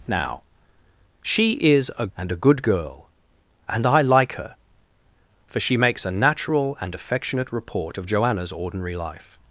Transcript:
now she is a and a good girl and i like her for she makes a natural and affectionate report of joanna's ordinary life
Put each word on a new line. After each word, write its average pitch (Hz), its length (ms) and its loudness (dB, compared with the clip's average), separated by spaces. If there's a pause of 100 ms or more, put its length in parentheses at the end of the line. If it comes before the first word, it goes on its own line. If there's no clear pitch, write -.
now 73 340 -4 (800)
she 220 320 2
is 143 440 2
a 117 100 -4 (100)
and 92 140 -6
a 90 40 -2
good 135 260 4
girl 85 460 -2 (640)
and 117 160 -2
i 139 160 6
like 131 320 4
her - 220 -12 (920)
for - 100 -4
she 123 180 0
makes 120 280 2
a 92 60 -2
natural 139 680 0
and 92 140 -6
affectionate - 580 -4
report 95 460 -6
of 92 80 -8
joanna's 104 460 0
ordinary 90 440 -6
life 80 420 -10 (120)